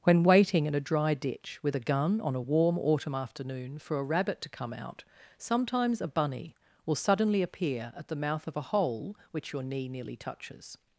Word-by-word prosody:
When 175 -1 +7
waiting 185 -3 +8
in 150 - -2
a 145 - +1
dry 155 +1 +2
ditch 135 -3 -6
with 145 -1 0
a - - 0
gun 145 - +1
on 150 -11 -2
a 130 - -2
warm 160 +7 +3
autumn 150 -2 +1
afternoon 130 +1 -7
for 150 -1 -4
a 140 - -2
rabbit 165 +7 0
to - - -7
come - - -8
out, - - -11 0.3
sometimes 240 -1 0
a - - -3
bunny 150 +1 -2 0.3
will 155 -1 +1
suddenly 205 +4 +3
appear 135 -10 -3
at - - -12
the 160 - -5
mouth 150 +2 -3
of 160 - -7
a 150 - -2
hole 190 - -1
which 155 -3 -6
your 140 -2 -4
knee 130 0 -5
nearly 125 -4 -8
touches. - - -12
150 Hz, 200 wpm, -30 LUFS, 135-175 Hz, 0.3 s, waiting